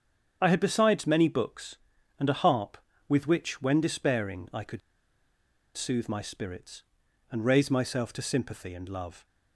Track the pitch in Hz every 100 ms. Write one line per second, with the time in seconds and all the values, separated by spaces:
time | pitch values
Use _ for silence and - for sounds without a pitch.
0 | _ _ _ _ 180 180 196 - 220 202
1 | - 156 160 131 107 - - - _ _
2 | _ _ 139 139 180 123 101 - _ _
3 | _ 143 143 170 - - 131 151 156 -
4 | 147 120 101 90 87 113 104 - _ _
5 | _ _ _ _ _ _ _ - - 123
6 | - 104 - - 98 90 - - _ _
7 | _ _ _ 113 113 135 139 131 123 127
8 | 117 - - 139 117 - 92 90 92 95
9 | 87 - _ _ _